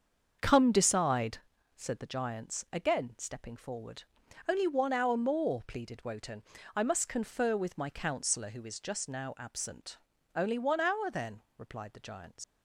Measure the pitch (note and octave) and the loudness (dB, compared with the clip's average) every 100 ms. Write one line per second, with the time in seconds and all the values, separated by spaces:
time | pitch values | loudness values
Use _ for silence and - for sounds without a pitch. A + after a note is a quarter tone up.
0 | _ _ _ _ - C#4 B3+ G3+ - F#3+ | _ _ _ _ 8 8 10 6 6 4
1 | D#3+ B2+ A2+ - _ _ _ - - A#2+ | 4 4 2 -4 _ _ _ -10 -6 -6
2 | A#2 C3 B2 A2+ - - - F3 C#4+ D#4 | -4 -4 -4 -6 -8 -8 -6 -2 2 2
3 | B2 A2+ - C3 - A#2+ - A#2+ A2+ A2+ | 0 -10 -10 -10 -10 -12 -10 -10 -10 -14
4 | - _ _ - - F#4+ F4+ C4+ C4+ B3 | -18 _ _ -8 -2 0 2 2 2 2
5 | B3 A#3+ A#3+ D#4 C#4+ B2 - A#2+ A#2 A#2 | 2 2 2 2 2 -2 -6 -10 -8 -8
6 | A#2+ G#2+ - G#2+ - - - G#3 A3+ E4+ | -8 -8 -8 -10 -12 -20 -6 -2 2 0
7 | - A#3+ G#3+ - A#3+ G#3+ F3+ - C#3+ - | 0 -2 -4 0 2 2 0 -4 -6 -2
8 | E3+ C3 - - G#2 A#2+ A2+ - - G#3 | -4 -2 0 -2 -2 -10 -10 -8 -6 -6
9 | - C3 C3+ - A#2+ - - - - - | -4 -6 -6 -8 -10 -8 -8 -8 -16 -18
10 | _ _ _ E3 G3 A#3+ C4 D#4+ E4 G#4+ | _ _ _ 0 0 2 2 2 2 2
11 | G4 F3 A2+ G#2 _ - A2 A#2+ G#2+ - | -2 -4 -6 -8 _ -16 -12 -10 -10 -12
12 | - G2 F#2 - - _ | -12 -12 -14 -16 -20 _